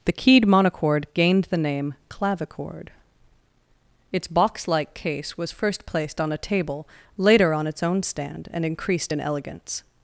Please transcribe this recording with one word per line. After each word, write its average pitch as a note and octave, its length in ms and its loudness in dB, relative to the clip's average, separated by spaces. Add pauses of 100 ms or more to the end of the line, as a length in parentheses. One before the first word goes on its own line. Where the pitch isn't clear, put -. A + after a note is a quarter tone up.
The F3 60 2
keyed C4 360 6
monochord F3 640 2
gained F3+ 360 2
the F3+ 80 -2
name C#3+ 380 -2 (140)
clavichord. D#3+ 800 -6 (1200)
Its F#3 160 -4
box F3+ 400 0
like D#3 260 0
case - 440 -6
was E3+ 140 -6
first - 340 -4
placed D#3 340 -6
on D#3 120 -2
a D3+ 60 -4
table, D3+ 500 -4 (300)
later G3 360 6
on D3+ 140 0
its D#3 160 -4
own F3+ 200 0
stand, D3+ 500 -8
and E3 120 -2
increased D#3+ 480 -2
in D3+ 80 -2
elegance. - 640 -6 (200)